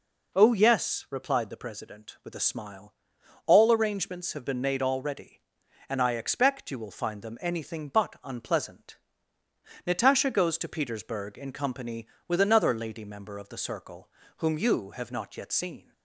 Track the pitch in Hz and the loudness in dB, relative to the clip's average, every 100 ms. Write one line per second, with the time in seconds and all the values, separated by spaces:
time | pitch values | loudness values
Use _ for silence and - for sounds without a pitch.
0 | _ _ _ 185 226 208 220 220 - - | _ _ _ 6 6 8 6 4 0 -8
1 | - 135 - 135 107 110 117 104 104 104 | -6 -8 0 0 0 -8 -10 -10 -14 -16
2 | 107 - 113 104 - 120 104 98 104 _ | -18 -16 -14 -4 -4 -4 -10 -12 -18 _
3 | _ _ _ - - 185 226 226 214 202 | _ _ _ -10 6 8 8 4 2 0
4 | - 180 - 147 123 127 135 135 131 131 | -6 -8 -8 -6 -2 0 0 0 0 0
5 | 139 139 95 _ _ _ _ _ - 131 | -4 -8 -12 _ _ _ _ _ -6 0
6 | 123 117 - - 262 277 - 127 107 - | 0 0 -4 2 2 2 -10 -8 -8 -4
7 | 117 104 110 117 175 175 143 160 147 220 | -4 -4 -10 -6 -4 -4 -4 -8 0 0
8 | 175 - 135 120 - 160 117 95 - - | 0 -8 -8 -8 0 0 0 -14 -20 -20
9 | _ _ _ _ _ _ - - - 175 | _ _ _ _ _ _ -20 -10 -4 4
10 | 254 269 277 214 170 - - - 135 110 | 4 4 2 2 0 0 -6 -4 -4 -4
11 | - 110 101 - 139 127 143 127 117 113 | -4 -4 -4 -8 -10 -4 -4 -4 -8 -8
12 | 110 _ _ 175 196 220 170 113 113 113 | -12 _ _ 0 4 4 4 0 -4 -8
13 | 104 104 101 101 101 120 - 113 - 90 | -10 -10 -10 -10 -10 -10 -6 -8 -8 -16
14 | - _ - _ 160 156 226 143 98 - | -18 _ -20 _ -2 0 0 0 -2 -10
15 | 120 120 104 - 101 - 180 131 _ _ | -6 -6 -6 -10 -6 -6 -6 -10 _ _